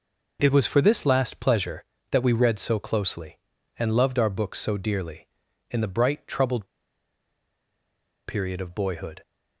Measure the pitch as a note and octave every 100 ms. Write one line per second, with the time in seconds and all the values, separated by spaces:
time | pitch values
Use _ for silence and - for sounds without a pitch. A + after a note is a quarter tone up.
0 | _ _ _ - C#3+ C#3 - C#3+ D#3 A#3
1 | C#3+ C3 B2+ - - A2+ F#2 D#2+ _ _
2 | _ C3 B2+ A#2 A#2+ A2 - G#2+ - G#2+
3 | G2 - D#2 - _ _ _ - A2+ A2+
4 | C3 B2 A2 F#2+ G#2 - - G2+ G#2+ G2+
5 | E2+ D2+ _ _ _ _ _ A2+ G#2 F#2
6 | B2 D3 - - C3 B2 - _ _ _
7 | _ _ _ _ _ _ _ _ _ _
8 | _ _ - G#2+ F#2 F2+ F2+ F2 F#2+ F2+
9 | F2 D#2+ _ _ _ _